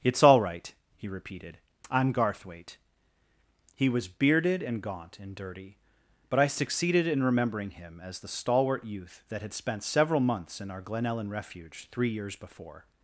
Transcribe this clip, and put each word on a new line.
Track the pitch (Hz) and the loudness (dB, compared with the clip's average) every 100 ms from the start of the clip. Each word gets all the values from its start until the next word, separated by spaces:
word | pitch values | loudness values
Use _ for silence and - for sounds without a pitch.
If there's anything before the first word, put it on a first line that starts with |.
"It's | 127 123 | 0 8
all | 147 131 | 10 10
right," | 95 85 - _ _ _ | 6 -6 -14 _ _ _
he | 104 | -10
repeated. | 95 - 92 85 - _ _ - | -10 -10 -12 -14 -16 _ _ -2
"I'm | 131 131 | 2 2
Garthwaite." | 123 110 98 98 85 85 - _ _ _ _ _ _ _ _ _ - | 2 0 0 -14 -16 -18 -20 _ _ _ _ _ _ _ _ _ 0
He | 135 | 2
was | 120 92 | 2 -4
bearded | - 139 160 175 185 | 2 4 4 2 -2
and | 131 113 | -4 -4
gaunt | 101 90 85 - | -4 -8 -12 -14
and | 98 95 | -14 -10
dirty, | 95 92 98 _ _ _ _ _ _ | -10 -10 -16 _ _ _ _ _ _
but | 127 | 2
I | 143 | 2
succeeded | - 143 - 175 175 165 | 2 -4 -2 2 2 2
in | 139 | 2
remembering | 131 123 120 107 101 | 2 2 0 -2 -8
him | - 85 82 | -10 -16 -14
as | 92 90 | -14 -12
the | 95 | -10
stalwart | - - 123 135 131 113 | -6 2 2 2 -2 -6
youth | 101 90 - _ | -10 -12 -20 _
that | 107 | -10
had | 104 | -8
spent | - - 107 | -8 -6 -6
several | - 147 156 156 | -2 2 2 4
months | 127 110 80 - | 2 0 -6 -12
in | 98 | -10
our | 95 | -10
Glen | 95 113 120 | -6 -4 -2
Ellen | 117 104 | -2 -4
refuge | 104 - 90 82 - - | -6 -8 -14 -16 -18 -10
three | - 123 | -2 0
years | 107 101 - | 0 -6 -10
before. | - - 82 78 _ _ | -16 -16 -16 -16 _ _